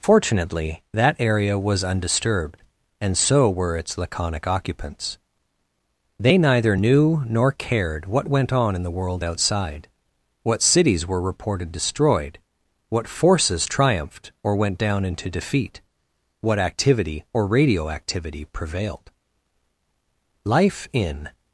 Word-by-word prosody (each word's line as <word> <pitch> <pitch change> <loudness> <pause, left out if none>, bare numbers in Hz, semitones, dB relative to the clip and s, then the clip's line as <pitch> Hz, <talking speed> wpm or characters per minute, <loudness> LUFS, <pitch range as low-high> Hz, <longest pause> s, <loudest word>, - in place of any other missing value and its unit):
Fortunately, 85 - +2
that 115 +7 +4
area 105 -3 +1
was 100 -1 0
undisturbed, 90 -1 -1 0.4
and 95 -3 -2
so 135 +8 +5
were 90 -4 -2
its 80 +1 -7
laconic 85 -2 -6
occupants. 95 +1 -5 1.0
They 180 +10 +6
neither 120 - +4
knew 140 +9 +4
nor 115 +4 +2
cared 90 - -3
what 135 +10 -1
went 135 -2 +1
on 115 -7 +1
in 90 - -6
the 85 -1 -7
world 90 -1 -4
outside; 85 -1 -1 0.5
what 115 -1 -1
cities 105 - +5
were 95 -1 -3
reported 95 -1 -5
destroyed, 80 - 0 0.5
what 115 0 -2
forces 155 - +3
triumphed 135 -8 -1
or 105 -1 0
went 100 -3 -1
down 100 -2 -1
into 90 -2 -6
defeat, - - -4 0.6
what 110 -1 0
activity 90 - 0
or 110 -4 0
radioactivity 85 - -1
prevailed. 85 +6 -8 1.3
Life 175 - +2
in 80 - -4
100 Hz, 120 wpm, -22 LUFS, 85-120 Hz, 1.3 s, They